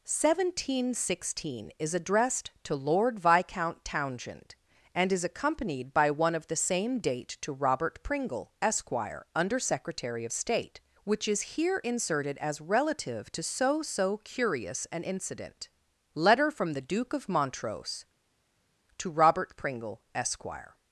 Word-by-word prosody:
Seventeen 300 -7 +2
sixteen 160 - -2
is 155 +1 -2
addressed 215 +8 +2
to - - -3
Lord 180 - +2
Viscount 170 -1 +4
Townshend, 135 -6 -5 0.4
and 185 +2 +3
is 190 -2 +2
accompanied 175 - -3
by 150 -1 +6
one 165 +3 +2
of 160 -1 -4
the 160 - -3
same 190 +10 +2
date 125 - -3
to 150 - -5
Robert 135 +4 0
Pringle, 275 -5 -4
Esquire, 215 +1 -1
Under 190 +11 +2
Secretary 125 - -3
of 115 - -5
State, 230 -2 -1 0.2
which 215 +2 0
is 210 +6 -1
here 365 +4 +2
inserted 165 - -1
as 150 0 -4
relative 190 - 0
to 165 - -5
so 275 - +2
so 200 -9 0
curious 235 +3 -2
an 165 0 -7
incident: 190 +2 -7 0.4
Letter 225 - +6
from 190 - -3
the 135 - -5
Duke 235 - -2
of 280 - -5
Montrose, 145 -8 -2 0.9
to 185 - -5
Robert 165 +3 +5
Pringle, 115 -4 -6
Esquire. - - -4
180 Hz, 135 wpm, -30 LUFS, 150-240 Hz, 0.9 s, by